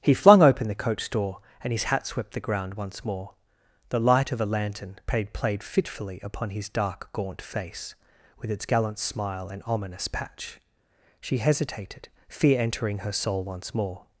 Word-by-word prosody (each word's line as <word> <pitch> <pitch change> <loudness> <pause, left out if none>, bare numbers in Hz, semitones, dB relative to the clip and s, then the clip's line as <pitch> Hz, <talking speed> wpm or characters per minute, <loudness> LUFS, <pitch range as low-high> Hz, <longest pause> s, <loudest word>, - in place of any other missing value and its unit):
He 140 - +6
flung 200 +6 +11
open 135 -5 +8
the 105 -1 -5
coach 110 -2 -2
door, 100 -4 -2 0.2
and 120 - -3
his 115 -3 0
hat - - 0
swept - - -6
the - - -4
ground 95 -3 -3
once 100 0 -9
more. 100 -2 -6 0.5
The 120 - 0
light 125 +4 +5
of 120 -3 -2
a 110 - +1
lantern 105 -2 -4
played 110 -4 -2
played 105 -3 -2
fitfully 100 - -3
upon 105 +2 -6
his 105 +1 -6
dark, 105 -4 -4
gaunt 95 -3 -6
face, - - -7 0.5
with 115 - -7
its 105 -1 -4
gallant 110 -3 +1
smile 100 -5 -4
and 100 0 -10
ominous 100 -6 -3
patch. - - -8 0.6
She 130 - -2
hesitated, 130 -5 -1 0.2
fear 140 -4 +4
entering 115 -3 -1
her 105 - -5
soul 95 -1 -1
once 95 +1 -9
more. 95 -4 -4
105 Hz, 175 wpm, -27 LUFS, 100-115 Hz, 0.6 s, flung